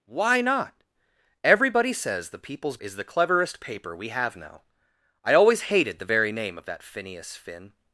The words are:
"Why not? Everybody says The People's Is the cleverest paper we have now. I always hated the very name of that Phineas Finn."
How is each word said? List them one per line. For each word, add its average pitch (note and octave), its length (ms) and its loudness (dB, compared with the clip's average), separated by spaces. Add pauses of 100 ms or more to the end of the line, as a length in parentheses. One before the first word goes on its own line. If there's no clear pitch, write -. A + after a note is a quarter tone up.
"Why A3 360 0
not? B3+ 420 -4 (600)
Everybody A#3 500 4
says F#2+ 360 -6
The G2 100 -14
People's C#3 380 -8
Is G2 200 -12
the G2+ 80 -8
cleverest F3 560 0
paper F2 360 -10
we G#2+ 120 -10
have A#2+ 280 -4
now. D#2 260 -18 (640)
I B2 100 4
always G#3 280 8
hated C#3+ 360 0
the F#2+ 140 -4
very A2 200 2
name G#2 280 -8
of - 80 -16
that F2 160 -10
Phineas F#2+ 520 -14
Finn." F2+ 380 -16 (200)